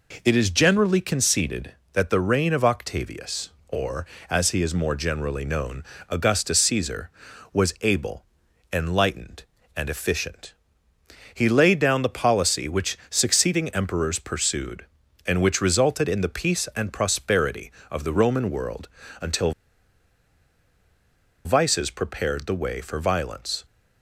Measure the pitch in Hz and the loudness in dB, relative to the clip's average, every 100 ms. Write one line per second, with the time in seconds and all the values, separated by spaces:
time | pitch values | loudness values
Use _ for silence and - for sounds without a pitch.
0 | _ - 123 117 104 87 160 202 202 185 | _ 0 2 4 2 4 4 4 4 2
1 | - 143 - - 71 62 64 - _ - | 0 0 2 0 -2 -4 -10 -18 _ -2
2 | 92 98 92 127 165 156 123 117 - 95 | 2 2 2 2 2 2 2 2 -4 -6
3 | 64 - - - - _ _ 78 65 67 | -6 -10 -10 -10 -10 _ _ -4 -4 -6
4 | 87 - - 87 87 92 82 85 80 71 | -8 -16 -2 0 2 2 0 0 0 0
5 | 82 76 71 69 69 78 62 65 - - | -2 -2 -2 -4 -2 -2 -4 -8 -14 -20
6 | - 87 107 104 - 82 - 117 80 60 | -8 0 0 0 0 0 2 0 -2 -8
7 | - _ - - - 98 92 - 110 95 | -12 _ -20 -20 -2 2 2 2 0 0
8 | 53 - _ _ _ _ _ 90 82 92 | -2 -10 _ _ _ _ _ -2 0 2
9 | 98 - 58 - - _ _ - 73 73 | 2 0 -16 -18 -20 _ _ -8 -6 -4
10 | - 85 - - - _ _ _ _ _ | -2 -4 -6 -12 -20 _ _ _ _ _
11 | _ - - - 117 120 170 180 139 131 | _ -20 -20 0 4 6 6 6 2 2
12 | 127 - 120 110 85 - 69 92 - - | 0 2 4 4 2 -2 -2 -4 -4 -8
13 | - - 120 - 170 165 160 98 98 87 | -6 -2 2 2 2 0 -2 -2 -2 -2
14 | 80 82 - - - 71 64 60 - _ | -2 -4 -6 -4 -2 -2 -6 -12 -18 _
15 | _ _ - 90 92 - 95 87 139 - | _ _ -2 4 4 4 2 4 2 2
16 | 147 98 90 - 170 175 - - 107 - | -2 0 -2 -2 -2 -2 -4 -6 -6 -2
17 | 101 - - 98 71 - - - - 76 | -2 -2 2 2 2 -4 -16 -20 -10 -6
18 | 78 80 117 127 110 71 60 57 - - | -2 2 2 2 -2 -4 -6 -8 -14 -20
19 | - - 85 - 85 - _ _ _ _ | -20 -8 -6 -2 -2 -2 _ _ _ _
20 | _ _ _ _ _ _ _ _ _ _ | _ _ _ _ _ _ _ _ _ _
21 | _ _ _ _ 85 139 165 - 73 - | _ _ _ _ 2 2 4 0 -4 -6
22 | 92 - 78 71 69 95 69 62 - 78 | -8 -2 -2 -2 -4 -4 -4 -6 -8 -2
23 | 82 92 64 50 - - - _ _ _ | 0 0 -2 -10 -8 -8 -10 _ _ _